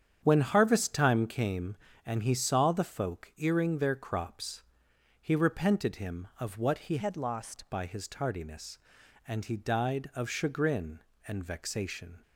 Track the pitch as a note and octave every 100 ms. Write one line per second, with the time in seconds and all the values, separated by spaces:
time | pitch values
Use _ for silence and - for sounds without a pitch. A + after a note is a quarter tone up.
0 | _ _ D3+ D3+ C3 G3+ A3 A#3+ - -
1 | C#3+ A#2 A2+ - A2 F#2 F2+ G#2+ - -
2 | - A2+ A2+ B2+ - C3 D3 F3 F3 -
3 | F#2 E2+ - - D#3 E3+ E3+ D#3 C#3 C3+
4 | - F#2 E2+ - - - _ _ _ _
5 | _ _ - D#3 E3 D#3+ F3+ G3+ A2+ -
6 | F#2+ F2 F#2 - A2+ G2+ B2 D3+ - D3+
7 | G#3 F3 B2+ A2+ - - - G2 F#2 G#2
8 | - - C#3 F#2 D#2 D2+ - - _ -
9 | - _ - A2 G#2 A2 A2 A2+ B2 C3+
10 | C3+ - A#2+ - D3+ C#3 D#3 B2 D#2+ D#2
11 | _ _ - G2+ F2 E2+ - A2 F#2+ -
12 | F2 E2+ _